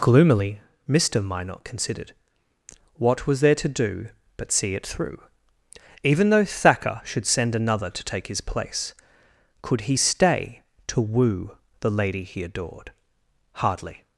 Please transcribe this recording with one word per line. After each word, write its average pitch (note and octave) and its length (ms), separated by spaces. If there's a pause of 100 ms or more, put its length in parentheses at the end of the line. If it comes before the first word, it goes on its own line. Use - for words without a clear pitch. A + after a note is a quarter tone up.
Gloomily A#2 600 (260)
Mister C3+ 340
Minot F#2 420
considered. - 500 (840)
What B2 320
was C#3 120
there D3 140
to D3+ 160
do G#2 380 (280)
but - 160
see G2 220
it - 100
through? - 360 (840)
Even E3+ 280
though G#3+ 120
Thacker - 600
should - 240
send A#2+ 260
another A2 380
to - 120
take F#2+ 220
his - 160
place, - 540 (680)
could A#2+ 200
he B2+ 160
stay - 680 (240)
to - 140
woo G#2+ 500 (300)
the A#2 100
lady G2 320
he F#2 200
adored? - 480 (640)
Hardly. - 480 (140)